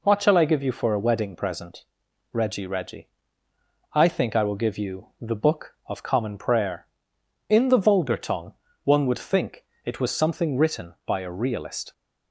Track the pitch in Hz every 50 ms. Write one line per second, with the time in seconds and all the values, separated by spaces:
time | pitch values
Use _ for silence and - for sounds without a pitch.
0 | _ 202 208 202 - 214 196 180 160 147 165 139 139 131 120 - - 113 107 104
1 | 101 120 117 107 107 98 92 - - 95 87 - 95 87 - - _ _ _ _
2 | _ _ _ _ _ _ - 117 113 104 - 104 98 92 95 92 92 - - 87
3 | - _ _ _ _ _ _ _ _ _ _ _ _ _ _ _ _ _ - 151
4 | 160 175 - - 135 113 - 113 107 104 104 101 117 110 98 110 104 95 92 95
5 | - _ _ _ 117 107 117 107 - 143 175 - - - _ _ _ - 104 -
6 | - - - 123 110 107 101 95 - - 123 113 104 95 87 80 _ _ _ _
7 | _ _ _ _ _ _ _ _ _ _ 214 226 262 262 254 220 185 220 208 190
8 | 151 - 110 - - - 101 85 85 101 - _ _ _ _ _ _ 139 143 147
9 | 143 127 123 - - - - 190 127 98 - - _ _ _ _ _ 120 120 -
10 | 131 120 - - 156 165 165 - 175 156 135 127 156 160 - - 87 85 - _
11 | _ - 104 95 95 90 87 92 113 135 117 85 76 76 - - - - _ _
12 | _ _ _ _ _ _